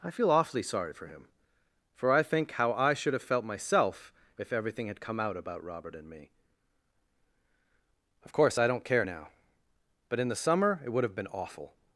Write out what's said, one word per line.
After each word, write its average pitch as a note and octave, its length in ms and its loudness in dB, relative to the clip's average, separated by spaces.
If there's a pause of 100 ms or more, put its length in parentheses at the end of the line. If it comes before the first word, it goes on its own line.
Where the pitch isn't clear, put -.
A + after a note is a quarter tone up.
I F3 60 -6
feel G3 220 2
awfully D3 320 4
sorry F2+ 300 -4
for - 140 -14
him, D2+ 200 -16 (640)
for B2+ 180 2
I D3 120 6
think D#3+ 280 0
how A#2+ 220 2
I C3 200 4
should C#3 200 0
have C3 80 -2
felt B2 240 0
myself A2 680 0 (260)
if - 140 -8
everything A2+ 360 -2
had G#2 120 -8
come A2+ 200 -4
out G#2 180 -2
about F2 260 -8
Robert E2 320 -10
and D#2+ 140 -14
me. D2+ 220 -18 (1900)
Of - 80 -18
course D3 260 4
I A#2 120 4
don't B2 160 -2
care A#2+ 200 2
now. F2 280 -6 (800)
But A#2+ 100 -2
in B2 100 0
the A2+ 60 -2
summer F#3 500 2
it B2 60 -6
would B2 120 2
have G#2 120 -2
been G2+ 120 -6
awful. E2+ 500 -10 (180)